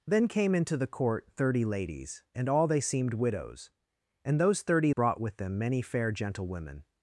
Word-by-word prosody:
Then 215 +3 +4
came 200 -3 +2
into 165 -2 +1
the 130 -1 -1
court 120 -4 -2
thirty 130 -3 +2
ladies, 90 -11 -6
and 125 +2 -3
all 150 +4 +5
they 155 -3 +2
seemed 125 -1 0
widows, 110 - -3 0.5
and 145 +3 +1
those 190 +2 +4
thirty 160 -4 +3
brought 120 -5 +2
with 110 -2 -5
them 100 0 -5
many 125 +3 0
fair 115 -3 -2
gentlewomen. 90 -8 -7
120 Hz, 180 wpm, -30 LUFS, 105-150 Hz, 0.5 s, all